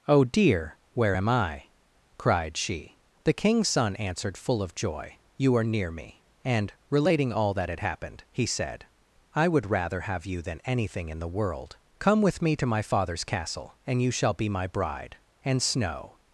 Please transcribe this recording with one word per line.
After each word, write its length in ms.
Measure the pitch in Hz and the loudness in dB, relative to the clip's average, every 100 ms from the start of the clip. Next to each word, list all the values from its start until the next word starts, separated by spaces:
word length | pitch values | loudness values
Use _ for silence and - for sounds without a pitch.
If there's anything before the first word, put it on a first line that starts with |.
| - | 6
"Oh 160 | 147 | 6
dear! 560 | 127 - 190 90 78 - _ | 6 6 6 4 0 -12 _
where 220 | 123 107 | 0 2
am 140 | 92 101 | 2 2
I?" 360 | 123 87 71 - _ _ _ _ - | 2 0 -4 -14 _ _ _ _ -2
cried 400 | 127 90 80 - | 0 2 0 -6
she. 400 | - 82 - _ _ _ | -6 -6 -10 _ _ _
The 100 | - | -2
king's 340 | - 202 226 | 2 2 2
son 300 | 208 151 110 | 2 0 0
answered, 420 | 95 101 87 104 - | -2 -6 -4 -6 -6
full 240 | - 120 | -2 -2
of 140 | 95 | -2
joy, 420 | - 98 73 - - _ - | -4 -6 -6 -12 -18 _ 0
"You 180 | 135 120 | 2 2
are 60 | |
near 280 | 113 110 87 | 2 0 -2
me," 320 | 82 110 - _ _ | -6 -14 -20 _ _
and, 260 | 135 120 101 - _ | -2 0 -2 -8 _
relating 420 | 143 160 160 131 | 2 4 2 2
all 220 | 110 104 | 0 0
that 160 | 95 87 | 0 -4
had 80 | 85 | -4
happened, 440 | 104 76 80 - - | -4 -6 -12 -14 -10
he 140 | - | -2
said, 400 | 120 - 80 - - _ _ _ _ | -2 -2 -4 -8 -16 _ _ _ _
"I 120 | 151 175 | 0 2
would 220 | 156 98 | 2 2
rather 320 | 101 85 90 | 0 0 -4
have 240 | 95 92 | -4 -6
you 160 | 90 87 | -4 -6
than 180 | 80 80 | -6 -8
anything 420 | - 123 104 98 80 | -2 -2 -2 -6 -8
in 120 | 80 | -6
the 100 | 82 | -6
world; 480 | 92 104 71 65 - _ _ | -2 -2 -4 -10 -18 _ _
come 220 | 196 214 | 2 6
with 200 | 202 - | 4 2
me 160 | 165 151 | 0 0
to 80 | |
my 160 | 131 110 | 0 0
father's 420 | - 113 90 85 | 2 0 0 -4
castle 520 | - 95 80 - - _ - | -4 -4 -4 -10 -12 _ -2
and 140 | 123 | 0
you 100 | 123 | 0
shall 220 | 117 120 | 2 0
be 160 | 101 107 | 0 -2
my 180 | 95 92 | 0 -2
bride." 480 | 101 82 69 - - _ _ | -2 -2 -4 -12 -18 _ _
And 180 | 135 131 | -2 0
Snow 540 | - 135 92 71 - _ _ | 0 0 -2 -4 -12 _ _